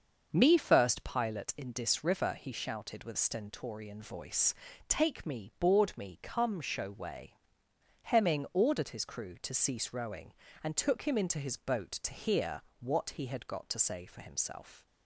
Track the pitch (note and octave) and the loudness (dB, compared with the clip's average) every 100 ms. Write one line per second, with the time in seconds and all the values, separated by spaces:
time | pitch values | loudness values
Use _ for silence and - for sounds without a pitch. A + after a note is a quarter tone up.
0 | _ _ _ D3+ C4+ E4+ - D3 B2 - | _ _ _ 8 10 8 8 8 8 2
1 | - B2+ A2+ G#2+ - - C3 A#2 A#2 - | -2 -2 0 -2 -6 -6 -8 -4 -2 0
2 | D#3 F#3 G#2+ G2 - A#2 - A2 - G#2+ | 2 2 0 -2 -8 -6 -6 -6 -8 -10
3 | A#2 A2 C3+ A#2 G#2 - B2 G#2+ G#2+ G#2 | -6 -2 -2 -4 -8 -8 -6 -6 -8 -10
4 | G#2 F#2+ C#2+ - - - - - - - | -8 -10 -4 0 0 -2 -14 -20 -2 2
5 | D#4 - E3+ B2 G2 _ F3 G3+ G3+ - | 2 0 -6 -6 -8 _ 6 6 4 -2
6 | G2+ F2+ - - A#3 F#3+ - - G2+ G2+ | -10 -10 -6 -2 0 -2 -4 -4 -6 -6
7 | F2 C2+ C2+ _ _ _ _ _ _ _ | -8 -8 -14 _ _ _ _ _ _ _
8 | - A#3 G3 D3 C3+ F3+ B3 C4+ C#3+ A2 | 2 4 4 0 0 4 4 4 -2 -4
9 | - - G2 F2 - B2 - A#2+ - B2 | -8 -8 -10 -10 -6 -2 -2 -2 -4 -4
10 | A#2 F2+ - - - - D#3 - - - | -4 -6 -12 -20 -20 -6 -2 0 2 2
11 | - B3 F#3 D#3 C#3 - - A#2+ F2 - | 2 0 0 -2 -4 -6 -2 -2 -2 -8
12 | - - - F#3 E2+ D2 - _ A#2+ D3+ | -10 -6 0 0 0 -6 -10 _ -2 -2
13 | - - B2+ B2+ - G2+ - D3 - F2+ | -2 -8 -6 -6 -6 -10 -8 -2 -2 -2
14 | F2+ - - C#2 - - - - _ _ | -10 -14 -10 -6 -6 -6 -14 -20 _ _